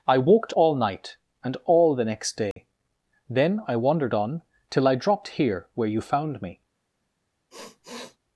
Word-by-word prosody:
I 130 - +5
walked 195 - +4
all 160 -5 +3
night, 125 - -4 0.3
and 125 +1 -6
all 170 -3 +5
the 120 -3 -1
next 110 -1 -5
day. 100 -3 -6 0.6
Then 165 - +1
I 120 - -2
wandered 135 +2 0
on 115 +10 -2 0.3
till 145 -2 +1
I 135 - +5
dropped 200 +10 -1
here - - -2
where 115 -3 -2
you 110 +1 -2
found 145 -2 -4
me." 90 -3 -12
135 Hz, 150 wpm, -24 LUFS, 115-165 Hz, 0.6 s, I